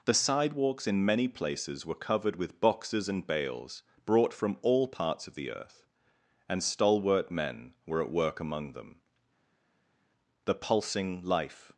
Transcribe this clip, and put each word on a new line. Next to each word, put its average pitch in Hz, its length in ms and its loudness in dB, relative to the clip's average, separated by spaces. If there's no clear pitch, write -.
The 120 100 4
sidewalks 139 720 2
in 98 180 4
many 110 220 4
places 73 580 -4
were 80 160 -6
covered 104 340 0
with 85 240 -6
boxes 107 480 2
and 98 200 -2
bales 67 560 -4
brought 113 300 4
from 104 300 -2
all 127 240 4
parts - 400 -4
of 73 80 -18
the 67 160 -8
earth, - 340 -14
and 95 140 -2
stalwart 98 680 2
men 64 440 -6
were 80 160 -2
at 78 100 -4
work 80 280 0
among 76 340 -6
them. 53 280 -16
The 98 100 2
pulsing 95 680 -2
life 87 440 -4